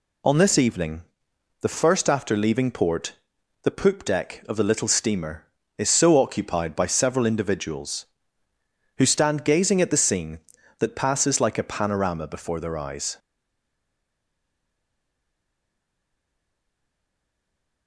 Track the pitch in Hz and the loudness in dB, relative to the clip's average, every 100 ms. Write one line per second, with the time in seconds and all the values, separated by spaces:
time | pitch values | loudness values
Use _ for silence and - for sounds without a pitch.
0 | _ _ 135 147 196 - 120 92 80 82 | _ _ 2 4 4 4 2 0 -6 -6
1 | - _ _ _ _ _ 110 - 160 185 | -14 _ _ _ _ _ -4 2 2 4
2 | - 139 - 104 107 113 131 - 87 82 | 0 0 0 0 2 2 -2 0 -2 -2
3 | - - _ _ _ _ 143 - 196 196 | -6 -16 _ _ _ _ -6 2 0 0
4 | - 90 - - - 107 101 110 113 - | -2 -2 -4 -14 -8 -2 0 0 0 -2
5 | 110 101 78 78 _ _ _ - 107 - | 0 -2 -6 -10 _ _ _ -6 -2 4
6 | 170 147 123 - - 85 82 76 92 - | 6 6 4 -4 -4 -4 -4 -2 -2 0
7 | 131 127 113 107 101 92 - 71 73 - | 0 0 0 0 -2 -4 -4 -10 -8 -12
8 | - _ _ _ _ _ _ _ _ - | -12 _ _ _ _ _ _ _ _ 0
9 | 131 - 151 151 151 156 190 190 170 151 | 0 2 0 0 2 2 4 2 2 2
10 | - 95 78 80 _ _ _ _ 110 - | 0 -2 -4 -12 _ _ _ _ -4 0
11 | 135 135 143 135 113 - - - 104 101 | 0 0 0 2 0 0 -6 -4 -2 0
12 | 95 85 76 - - 82 82 80 71 71 | 0 -2 -8 -10 -6 -6 -4 -6 -8 -8
13 | - - _ _ _ _ _ _ _ _ | -10 -10 _ _ _ _ _ _ _ _
14 | _ _ _ _ _ _ _ _ _ _ | _ _ _ _ _ _ _ _ _ _
15 | _ _ _ _ _ _ _ _ _ _ | _ _ _ _ _ _ _ _ _ _
16 | _ _ _ _ _ _ _ _ _ _ | _ _ _ _ _ _ _ _ _ _
17 | _ _ _ _ _ _ _ _ | _ _ _ _ _ _ _ _